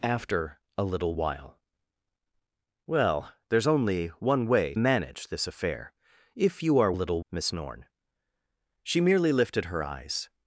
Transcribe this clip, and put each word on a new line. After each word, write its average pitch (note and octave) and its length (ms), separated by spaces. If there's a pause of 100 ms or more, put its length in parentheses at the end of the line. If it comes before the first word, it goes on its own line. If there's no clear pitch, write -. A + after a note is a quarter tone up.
After F#2+ 560 (200)
a G2+ 40
little F2 300
while: D2 480 (1300)
"Well," G#2+ 460 (160)
"there's A2+ 160
only G2+ 440 (120)
one B2 240
way F#2 320
manage A2+ 500
this - 180
affair, - 460 (420)
if G3 280
you D#3 160
are G#2 140
little, F2+ 300 (100)
Miss E2+ 200
Norne." C2+ 340 (1000)
She - 160
merely F3 320
lifted A#2 360
her E2 160
eyes. C#2 480 (160)